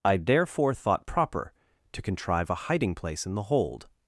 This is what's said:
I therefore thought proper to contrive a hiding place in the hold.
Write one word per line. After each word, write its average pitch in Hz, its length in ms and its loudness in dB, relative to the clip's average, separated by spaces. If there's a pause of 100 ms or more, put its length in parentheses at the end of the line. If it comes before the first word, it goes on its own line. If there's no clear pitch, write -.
I 98 140 6
therefore 139 560 2
thought - 340 0
proper - 460 -2 (400)
to - 100 -10
contrive 87 480 -2
a - 200 -4
hiding 131 260 2
place 80 320 -6
in 95 80 -4
the 104 100 -2
hold. 104 440 -2 (180)